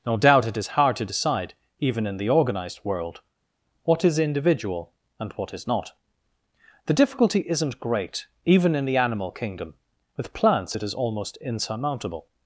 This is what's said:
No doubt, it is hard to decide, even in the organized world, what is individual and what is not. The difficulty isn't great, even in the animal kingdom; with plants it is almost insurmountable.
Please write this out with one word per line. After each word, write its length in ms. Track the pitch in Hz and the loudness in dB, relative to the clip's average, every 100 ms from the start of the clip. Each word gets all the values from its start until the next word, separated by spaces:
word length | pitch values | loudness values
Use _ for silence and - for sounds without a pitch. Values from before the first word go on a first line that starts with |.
No 120 | - 113 | -2 4
doubt, 300 | 139 139 113 | 6 6 4
it 100 | 107 | -6
is 100 | 98 | -2
hard 280 | - 143 117 | 2 2 0
to 80 | |
decide, 480 | 104 - 156 117 90 _ _ _ | -6 -4 -2 -2 -6 _ _ _
even 260 | 139 113 | -2 -2
in 120 | 107 95 | -4 -2
the 120 | 104 | 2
organized 520 | 151 127 98 90 - | 2 2 -2 -8 -8
world, 380 | 101 90 85 - _ _ _ _ _ _ | -6 -4 -6 -10 _ _ _ _ _ _
what 220 | - 165 | 0 2
is 140 | 180 151 | 4 2
individual 720 | 151 143 156 151 104 87 85 _ _ _ | 0 2 2 2 0 -4 -8 _ _ _
and 140 | 107 | -8
what 200 | - 98 | -6 -8
is 140 | 90 - | -8 -4
not. 260 | 113 - _ _ _ _ _ _ _ _ _ | -4 -4 _ _ _ _ _ _ _ _ _
The 80 | - | -2
difficulty 520 | 156 277 - 226 202 170 | 2 2 4 2 2 0
isn't 340 | 160 151 - | -2 -2 -4
great, 460 | 117 113 90 - - _ | -2 -2 -2 -10 -14 _
even 300 | - 185 175 | 4 4 4
in 100 | 151 | 2
the 120 | 135 131 | 0 0
animal 340 | 123 110 92 | 0 -2 -6
kingdom; 440 | - 110 92 82 - _ _ _ - | -6 -8 -6 -12 -12 _ _ _ -10
with 160 | - | -10
plants 440 | - 220 139 87 | 2 2 2 -2
it 80 | 110 | -6
is 120 | 104 | -6
almost 420 | - 120 107 101 - | -4 -4 -4 -8 -8
insurmountable. 920 | - 113 - 113 143 139 98 85 _ _ | -6 -4 -4 -4 -4 -4 -6 -8 _ _